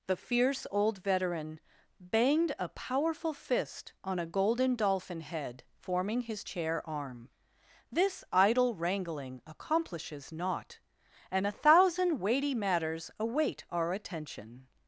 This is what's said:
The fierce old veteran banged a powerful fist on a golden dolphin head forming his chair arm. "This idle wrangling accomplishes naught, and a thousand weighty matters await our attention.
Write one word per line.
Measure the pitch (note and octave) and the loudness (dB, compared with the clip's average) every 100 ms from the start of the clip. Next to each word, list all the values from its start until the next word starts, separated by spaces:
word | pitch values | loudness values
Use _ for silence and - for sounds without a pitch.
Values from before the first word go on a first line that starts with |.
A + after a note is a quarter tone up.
| - | -2
The | |
fierce | F#3 - A#3+ B3+ C#4 - | -4 0 2 2 0 -2
old | G3+ G#3 G3 | 0 0 0
veteran | G3 F#3 F3+ E3+ D#3 D#3 _ _ _ _ | 0 2 2 -2 -4 -10 _ _ _ _
banged | F3+ A3 B3+ D#4 E4+ - | 0 2 4 4 2 0
a | E3 | -6
powerful | - - C4 D#4+ D#4 D#4+ | -6 -4 0 0 -2 -4
fist | D4 - A#3+ C#3+ - - _ | -6 -2 -2 -2 -10 -16 _
on | F#3+ F3+ | -4 -4
a | |
golden | E3 F#3+ G3 A#3 C4 | -2 0 2 2 0
dolphin | B3 G#3 F#3+ - E3 | 2 2 0 -2 -8
head | C#3+ D#3+ C3+ B2+ - _ | -4 -4 -4 -8 -20 _
forming | - F3+ F#3+ A#3+ | -2 0 0 -2
his | A#3 G#3 | -2 -8
chair | - F3+ D#3+ E3 - | -6 -4 -2 -2 -4
arm. | D3+ C#3 A#2+ A#2 _ _ _ _ - _ | -6 -6 -10 -16 _ _ _ _ -20 _
"This | C4 F#4+ - - | 0 0 -2 0
idle | F#3 G3+ A#3 B3 | 4 4 4 2
wrangling | F#3 E3+ G3 E3+ D3+ C3+ B2+ | 0 -2 -2 -4 -6 -6 -10
accomplishes | - D3+ - E4 E4 E3+ - D3 - | -14 -16 0 0 0 -8 -8 -10 -8
naught, | D#3+ F3+ C#3 - - _ _ _ - - | -4 -2 -2 -6 -20 _ _ _ -20 -4
and | F#3+ | -2
a | G3+ - | -2 4
thousand | D4+ E4 F#4+ E4 F4+ C4+ | 8 8 6 4 0 2
weighty | F#3+ C4+ C#4+ | 2 2 0
matters | B3+ G3+ F3 D#3+ E3 - - | 0 2 2 2 -4 -8 -4
await | A3+ B3+ C#4+ - - | -2 0 0 -2 -6
our | F3 E3 | -2 -2
attention. | F#3+ - E3+ D3+ - A2 B2 C3 _ | -2 -6 -8 -8 -12 -14 -18 -20 _